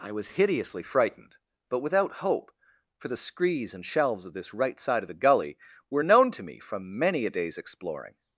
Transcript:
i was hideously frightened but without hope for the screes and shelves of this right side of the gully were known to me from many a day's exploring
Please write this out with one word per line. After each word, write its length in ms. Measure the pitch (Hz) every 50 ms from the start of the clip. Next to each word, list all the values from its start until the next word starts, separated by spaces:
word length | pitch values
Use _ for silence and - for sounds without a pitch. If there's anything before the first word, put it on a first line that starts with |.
| -
i 80 | 101
was 180 | 104 107 101 -
hideously 520 | - 165 196 208 180 123 92 - - 92
frightened 560 | 82 - - 131 120 107 - - 53 _ - _ _ _ _ _ _ _
but 120 | 127 127
without 320 | 135 151 185 196 196 - -
hope 380 | - 170 196 160 - - - _ _ _ _ _ _ _ _ _
for 100 | _ -
the 80 | - -
screes 600 | - - - _ - 175 180 170 139 117 92 -
and 100 | 92 90
shelves 400 | - - 156 147 131 113 95 90
of 80 | 92 82
this 180 | 95 87 -
right 280 | - 107 131 131 - -
side 240 | - - 123 113 98
of 60 | 85
the 60 | 87
gully 440 | 80 - 135 139 110 80 73 71 _ - - - - _ _
were 120 | 139 143
known 300 | 151 170 208 247 262 254
to 120 | - -
me 180 | 101 80 60 -
from 360 | - - 110 98 95 92 98
many 280 | 117 156 190 185 147 113
a 60 | 95
day's 260 | - 92 87 82 -
exploring 580 | 87 - - - _ 92 85 78 69 57 50 _ _ _ _ _